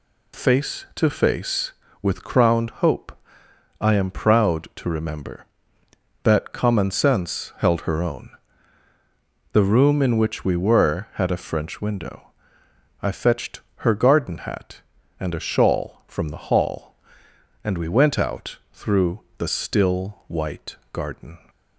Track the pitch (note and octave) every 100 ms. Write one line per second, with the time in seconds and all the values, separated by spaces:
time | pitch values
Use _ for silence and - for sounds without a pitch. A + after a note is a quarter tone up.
0 | _ _ _ - - B2+ - - - -
1 | D3+ - E2 B1+ - - - _ _ _
2 | G2 F#2 - C3 A#2 A#2 A2+ - E3+ -
3 | - - _ - _ _ _ _ G#2+ G#2
4 | F#2+ - A2 A2+ G#2 E2 - - - D#2+
5 | D#2 D2+ C#2 - - _ _ _ _ _
6 | _ _ A2+ G#2+ - - B2 A#2 G2 -
7 | C#3+ A#2 E2+ - - - F#2+ E2+ - D#2+
8 | E2+ C2+ - - _ _ _ _ _ _
9 | _ _ _ _ _ A2 G2 A2+ C#3+ D3
10 | C3+ A2+ A2 - F#2+ F2 F#2+ A2+ D#2+ E2
11 | - - F2+ F2+ - D#2 D#2 - G#2+ G2+
12 | - - - _ _ _ _ _ _ _
13 | G2+ - A#2+ A#2+ - - _ _ - G#2+
14 | B2+ D3 B2 D#2+ - - - - _ _
15 | _ _ F#2 E2 - - A2 A1 G1+ -
16 | _ - D#2 D#2 - A2+ D#2+ G1+ - _
17 | _ - _ _ _ _ G#2+ F2 E2 G#2
18 | D3 B2+ C2 A#1+ - - _ - - G2+
19 | F2+ G2 _ _ E2+ - - A2 F#2 F#2
20 | F#2+ G#2 _ D#2+ D#2 - - - _ -
21 | D2+ C#2 C#2 E2 _ _ _